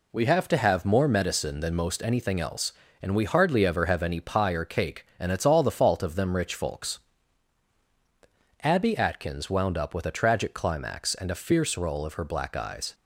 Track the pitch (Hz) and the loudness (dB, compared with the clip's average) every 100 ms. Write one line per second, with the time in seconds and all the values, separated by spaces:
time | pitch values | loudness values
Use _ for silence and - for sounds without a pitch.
0 | _ 113 117 180 - 135 104 92 98 110 | _ -2 2 2 2 2 4 2 4 4
1 | 151 101 90 - 76 71 82 85 85 - | 4 2 2 -2 -4 -4 -2 0 -2 -2
2 | 113 123 98 95 76 - - _ _ _ | -2 -2 0 -2 -4 -4 -8 _ _ _
3 | 95 101 107 160 190 123 95 82 85 87 | -2 0 2 2 4 4 4 2 0 2
4 | 85 85 - 110 101 85 82 - 82 - | 0 -4 -2 0 0 0 -2 -2 -2 -6
5 | _ _ - 92 143 160 127 - 120 85 | _ _ -4 2 4 4 4 4 2 2
6 | 85 95 95 90 85 - 69 - - - | -2 -2 0 0 -2 -4 -6 -6 -10 -10
7 | _ _ _ _ _ _ _ _ _ _ | _ _ _ _ _ _ _ _ _ _
8 | _ _ _ _ _ _ 147 180 226 214 | _ _ _ _ _ _ 0 2 2 0
9 | 92 - - 71 - 95 95 80 73 87 | -2 -2 -8 -8 -2 0 0 0 -4 -4
10 | 80 - 113 113 - - 92 78 58 - | -6 0 2 2 -2 -2 -2 -2 -6 -8
11 | - - 92 90 - 170 156 - 85 73 | -6 -6 -6 -6 0 0 2 -2 -2 -2
12 | 76 - 76 78 67 - 55 101 - - | -6 -6 -6 -4 -4 -6 -8 -8 -12 -12